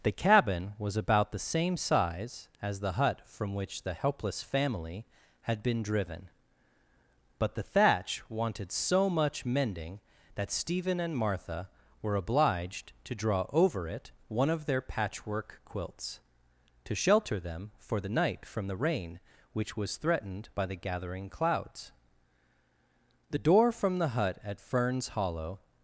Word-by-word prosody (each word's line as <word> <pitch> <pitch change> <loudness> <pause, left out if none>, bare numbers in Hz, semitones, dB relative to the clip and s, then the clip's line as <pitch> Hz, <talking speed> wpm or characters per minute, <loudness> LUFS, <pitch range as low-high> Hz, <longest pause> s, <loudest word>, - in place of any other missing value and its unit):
The 105 - +3
cabin 105 - +5
was 105 0 -3
about 105 -1 +4
the 105 - -5
same 170 - +1
size 105 - 0
as 100 -1 -4
the 100 -2 -2
hut - - +2
from 100 -2 -6
which 100 -1 -5
the 95 - -3
helpless 140 +11 -2
family 110 -8 -2 0.4
had 115 -2 -2
been 115 -1 0
driven; 95 -4 -3 1.1
but - - -1
the - - -5
thatch - - +4
wanted 110 -4 -4
so 190 +2 +4
much 155 -7 0
mending 105 - -1 0.4
that 100 -1 -3
Stephen 180 +1 0
and 165 -4 -2
Martha 95 -5 -2 0.3
were 105 -1 -1
obliged 100 - +1
to 125 - -6
draw 105 -4 0
over 160 - +3
it - - -9 0.2
one 130 +7 +2
of 160 -2 -1
their 130 -3 +2
patchwork 105 -3 -4
quilts, - - -7 0.6
to - - -3
shelter 200 - +4
them 90 +3 -8
for 110 - -2
the 100 - -6
night 100 - 0
from 100 -3 -5
the 95 -1 -4
rain 115 - -1 0.3
which 110 +1 -4
was 105 -2 -2
threatened 110 - -1
by 100 -1 0
the 95 - -6
gathering 90 +1 -6
clouds. 165 +9 -2 1.4
The 145 - 0
door 210 +11 +7
from 195 -5 0
the 165 -3 +2
hut 105 -7 -1
at 100 -1 -8
Fern's 125 0 0
Hollow 95 -2 -3
105 Hz, 150 wpm, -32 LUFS, 95-140 Hz, 1.4 s, door